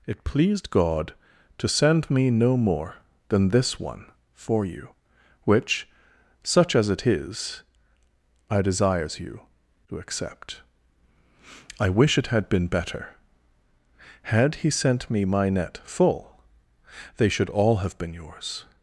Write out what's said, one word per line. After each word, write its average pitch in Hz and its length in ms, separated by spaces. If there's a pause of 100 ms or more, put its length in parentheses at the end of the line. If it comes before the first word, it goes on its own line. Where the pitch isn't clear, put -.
It - 180
pleased 185 460
God 82 440 (440)
to - 100
send 156 420
me 131 220
no 120 260
more 87 380 (340)
than 98 200
this 123 300
one 69 280 (260)
for 110 320
you, - 240 (540)
which, - 440 (560)
such - 320
as 107 140
it 95 160
is, 92 580 (880)
I 101 120
desires 92 580
you - 220 (480)
to - 100
accept. - 600 (1160)
I 101 100
wish 117 300
it 135 100
had 107 220
been 90 180
better. - 460 (1080)
Had 123 320
he 156 140
sent 127 420
me 104 140
my 98 240
net 92 360
full, - 560 (760)
they 107 120
should 95 200
all 104 280
have 90 220
been 85 140
yours." - 520 (180)